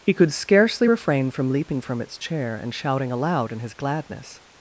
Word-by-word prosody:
He 200 - +3
could 175 -5 +4
scarcely 215 - +5
refrain 150 - +3
from 130 0 -2
leaping 140 0 -2
from 125 -1 -6
its - - -10
chair 135 -9 -5
and 115 +2 -8
shouting 135 -1 -2
aloud 125 -1 -1
in 115 - -8
his 115 -2 -10
gladness. 145 +4 -7
140 Hz, 195 wpm, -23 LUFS, 125-165 Hz, -, scarcely